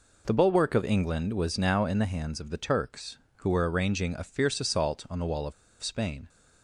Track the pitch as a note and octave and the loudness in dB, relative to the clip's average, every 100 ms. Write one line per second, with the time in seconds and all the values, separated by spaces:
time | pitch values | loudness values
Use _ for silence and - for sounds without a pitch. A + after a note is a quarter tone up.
0 | _ _ - A2+ F#3+ F3+ D#3 A2+ - G#2 | _ _ -2 4 4 4 4 2 2 2
1 | E2 D#2+ E2+ A2 E2 - F#2 G2 G2+ G#2 | 2 0 -2 0 -2 2 2 2 2 0
2 | G#2 F2+ D#2 D#2 D2+ E2 - B2+ - - | 0 -2 -4 -6 -8 -8 0 0 -2 -10
3 | - - _ _ G2 F2+ E2+ F2 F#2+ F#2+ | -16 -16 _ _ 0 2 2 2 0 0
4 | F2+ - - - C#3 - - - D2+ D2+ | -2 -4 -8 0 0 0 -2 0 0 -2
5 | - F2 E2+ D2+ D2 - _ _ - - | -6 -4 -2 -2 -4 -10 _ _ -10 -4
6 | G#2 C#2 - _ _ _ | -6 -6 -14 _ _ _